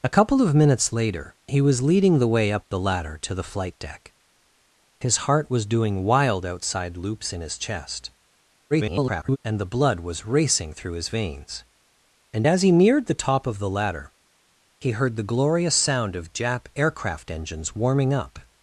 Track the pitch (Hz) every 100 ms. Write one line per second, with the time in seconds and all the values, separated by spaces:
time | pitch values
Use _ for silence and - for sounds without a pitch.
0 | 131 - 220 269 220 147 151 127 - 117
1 | 113 87 71 _ - 139 139 123 139 190
2 | 190 156 117 113 104 104 _ 95 95 92
3 | 80 78 - 92 - 101 92 - - -
4 | - _ _ _ _ _ _ _ _ _
5 | 123 - - 147 151 123 104 117 110 95
6 | 95 131 139 95 90 90 - 92 90 87
7 | 95 107 - 95 - - - 95 73 -
8 | - _ _ _ _ _ _ 156 107 87
9 | 127 92 - 135 113 107 95 120 143 95
10 | 85 82 104 135 143 - 78 78 92 85
11 | 85 113 95 67 73 - _ _ _ _
12 | _ _ _ 107 131 180 190 175 202 285
13 | 233 156 - 135 135 101 101 98 104 80
14 | 73 _ _ _ _ _ _ _ 131 107
15 | 131 110 104 117 143 170 170 - - 131
16 | 107 92 85 - 120 123 - - 156 -
17 | 104 82 - 82 80 82 82 107 123 139
18 | 135 139 73 - - _